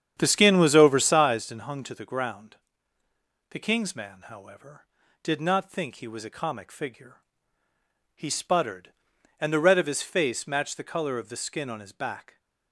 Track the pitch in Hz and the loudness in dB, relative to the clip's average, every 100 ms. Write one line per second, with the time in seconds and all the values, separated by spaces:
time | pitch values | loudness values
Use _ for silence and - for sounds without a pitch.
0 | _ - 147 - 208 185 160 156 151 135 | _ -2 -2 4 6 6 6 8 8 6
1 | - 160 143 113 - 113 104 143 123 123 | 2 4 4 0 -6 -14 -12 -12 -12 -14
2 | 107 127 123 101 107 - _ _ _ _ | -10 -6 -6 -10 -20 -20 _ _ _ _
3 | _ _ _ _ _ - - 226 208 120 | _ _ _ _ _ -10 -2 -2 -2 -8
4 | 101 95 - 110 98 101 139 147 _ _ | -14 -16 -20 -20 -20 -20 -20 -20 _ _
5 | _ _ - 151 160 190 - - 147 - | _ _ -4 -2 0 0 -2 -10 -10 -10
6 | 117 113 107 - 160 120 92 - 143 110 | -12 -12 -12 -8 -8 -8 -14 -10 -10 -10
7 | 127 - _ _ _ _ _ _ _ _ | -20 -20 _ _ _ _ _ _ _ _
8 | _ _ 151 - - 175 127 92 - _ | _ _ -8 -8 0 0 0 -8 -18 _
9 | _ _ _ _ 151 156 170 185 147 139 | _ _ _ _ -2 4 4 4 2 -6
10 | - 190 143 110 - 143 143 - 135 170 | -4 -2 -2 -4 -6 -6 -6 -12 -10 -6
11 | 147 123 104 120 - 160 135 107 101 - | -4 -6 -8 -12 -10 -8 -8 -10 -14 -10
12 | 127 101 - _ _ _ _ | -10 -10 -16 _ _ _ _